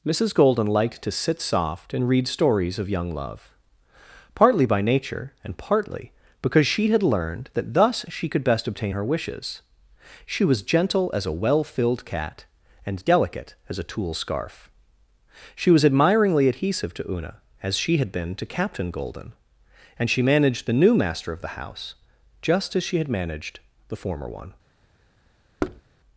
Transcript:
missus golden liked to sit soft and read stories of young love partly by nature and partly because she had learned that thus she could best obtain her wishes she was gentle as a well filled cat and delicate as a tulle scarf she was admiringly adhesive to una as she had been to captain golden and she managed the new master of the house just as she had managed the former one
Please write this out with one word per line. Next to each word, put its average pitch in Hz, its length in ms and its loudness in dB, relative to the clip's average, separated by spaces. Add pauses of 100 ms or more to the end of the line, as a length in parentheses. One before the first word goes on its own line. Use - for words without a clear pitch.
missus 196 300 0
golden 127 320 6
liked 107 380 0
to 104 80 -4
sit - 280 -4
soft 85 540 -2
and 127 140 0
read 127 200 2
stories 104 520 0
of 95 100 -4
young 87 240 -2
love 65 380 -10 (840)
partly 214 320 6
by 107 160 2
nature 127 520 -2 (100)
and 95 120 -8
partly - 560 -4 (300)
because 143 240 4
she 214 220 0
had 214 160 4
learned 101 500 0
that 113 220 -4
thus 214 340 4
she - 180 -6
could 151 160 -2
best 120 240 0
obtain 104 280 -4
her 101 120 -4
wishes - 560 -6 (640)
she - 200 -2
was 131 180 4
gentle 180 500 0
as 101 140 -2
a 80 60 -2
well 123 320 0
filled 120 400 -2
cat 78 400 -8 (420)
and 98 180 -6
delicate - 500 0 (160)
as 98 80 -6
a - 40 -6
tulle 87 300 -6
scarf - 560 -8 (880)
she - 160 2
was 156 120 8
admiringly 156 640 4
adhesive 180 460 -2
to - 180 -8
una 85 260 -6 (260)
as 95 120 -2
she - 220 0
had 113 160 -2
been 87 220 -4
to - 100 -8
captain 104 460 -4
golden 73 420 -10 (680)
and 117 120 0
she 123 100 0
managed 135 460 2
the 120 80 0
new 180 180 6
master 87 400 -2
of 82 80 -10
the - 180 -10
house - 360 -14 (480)
just 180 320 -2
as 180 80 0
she - 160 -2
had 156 100 -2
managed 85 520 -4 (280)
the 107 80 -6
former 73 320 -6
one 53 240 -12 (1600)